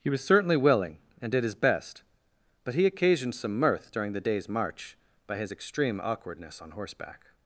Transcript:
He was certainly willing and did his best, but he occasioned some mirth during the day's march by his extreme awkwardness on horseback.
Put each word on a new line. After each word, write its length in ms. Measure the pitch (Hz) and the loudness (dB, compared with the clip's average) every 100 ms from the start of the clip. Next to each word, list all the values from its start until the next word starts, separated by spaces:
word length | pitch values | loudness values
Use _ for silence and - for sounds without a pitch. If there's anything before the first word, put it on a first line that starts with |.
He 60 | 147 | -2
was 140 | 135 | -4
certainly 340 | - 196 175 156 | 4 4 6 4
willing 400 | 143 117 87 78 _ _ | 6 4 2 -8 _ _
and 100 | 117 | -2
did 120 | 127 | 0
his 100 | 117 | 0
best, 480 | - 135 90 - - _ _ _ _ _ _ | 2 2 2 -4 -20 _ _ _ _ _ _
but 100 | - | -6
he 140 | 131 190 | 0 0
occasioned 480 | 190 180 165 123 | 4 2 4 0
some 240 | - 110 107 | -4 -4 2
mirth 320 | 147 92 - | 2 0 -4
during 220 | 113 104 | -6 -4
the 80 | 101 | -2
day's 280 | 113 104 - | -2 -2 -2
march 480 | 110 95 - - - _ _ - | -4 -4 -6 -18 -20 _ _ -10
by 100 | 104 | -8
his 160 | 101 | -6
extreme 480 | 98 - - 135 98 | -8 -8 -2 -2 -2
awkwardness 600 | 104 113 90 82 80 - | -4 -6 -8 -14 -14 -16
on 140 | 80 | -16
horseback. 540 | 82 98 - - - _ _ | -12 -12 -12 -14 -16 _ _